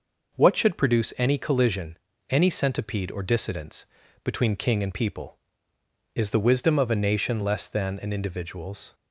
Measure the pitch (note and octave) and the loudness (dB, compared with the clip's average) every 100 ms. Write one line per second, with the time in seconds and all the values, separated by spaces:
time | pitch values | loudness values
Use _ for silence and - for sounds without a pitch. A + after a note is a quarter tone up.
0 | _ _ _ - D#3 - G#3+ - C3 A#2 | _ _ _ 4 4 6 0 2 2 4
1 | A2 - B2+ C#3+ - B2+ B2 F#2+ E2 E2 | 2 0 0 0 0 2 2 0 -8 -12
2 | _ _ _ C#3 F3+ - C#3 C3 A2+ G#2 | _ _ _ 2 2 2 0 -2 -4 -4
3 | F#2 - F2+ A#2+ - F2 D#2 - - _ | -4 -6 0 0 0 -4 -6 -10 -12 _
4 | _ _ - - A#2 G2+ - G#2+ G2 - | _ _ -8 0 0 2 0 0 -2 -2
5 | G#2+ - C2+ _ _ _ _ _ _ _ | -4 -4 -12 _ _ _ _ _ _ _
6 | _ - G#2+ A2+ G#2+ B2+ E3 D3+ A#2 A2 | _ -4 0 2 2 2 2 2 0 0
7 | G2+ G#2 - A2 G2+ G#2 - G#2+ F#2+ G2 | 0 0 -2 -2 -2 -2 -2 -2 -4 -4
8 | G#2+ G2+ F#2+ F2+ E2+ F2+ E2+ G2+ - _ | -4 -4 -4 -6 -8 -8 -8 -6 -8 _
9 | _ | _